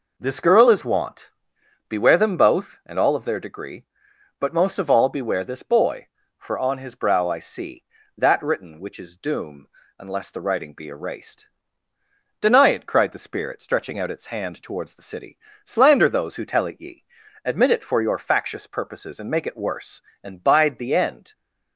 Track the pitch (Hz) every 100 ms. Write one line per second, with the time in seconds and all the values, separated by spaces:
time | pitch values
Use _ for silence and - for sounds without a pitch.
0 | _ _ 127 131 170 196 247 208 127 95
1 | 71 - - _ _ _ _ _ _ 107
2 | 117 170 214 170 110 160 - - - 87
3 | 113 147 117 104 101 - 73 95 _ _
4 | _ _ _ _ 139 165 190 - 147 120
5 | 127 143 117 95 98 127 - 233 107 104
6 | _ _ _ _ - - 127 135 131 -
7 | 104 92 87 85 - - 87 64 _ _
8 | _ - 131 165 151 156 87 78 98 -
9 | 87 87 147 135 80 71 69 _ _ _
10 | 98 98 - 95 92 92 76 73 76 73
11 | 87 73 - - _ _ _ _ _ _
12 | _ _ _ _ 214 247 262 98 - 127
13 | 98 - - 104 71 - - 120 - 107
14 | 90 82 - 113 92 90 - 95 82 -
15 | - 85 64 _ _ - - - 277 269
16 | 156 104 82 - 107 123 90 80 76 58
17 | _ _ - - - 139 269 226 - 120
18 | 110 95 - 135 - 104 - - 104 95
19 | - 73 107 160 127 113 101 69 - -
20 | _ _ 101 92 135 147 156 123 123 160
21 | 127 64 - _ _ _ _